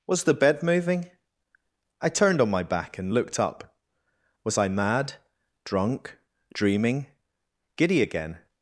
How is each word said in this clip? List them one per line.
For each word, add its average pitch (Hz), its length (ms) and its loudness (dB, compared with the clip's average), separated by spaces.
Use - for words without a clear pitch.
Was 185 160 -2
the 156 100 4
bed 151 300 2
moving? 175 460 0
I - 80 0
turned 190 320 4
on 110 80 4
my 92 140 0
back 85 340 -4
and 95 180 -4
looked - 260 -2
up. - 360 -4
Was 110 140 -2
I 104 100 2
mad? 104 460 -2
drunk? 101 520 -4
dreaming? 113 540 0
giddy 170 260 2
again? 82 380 -4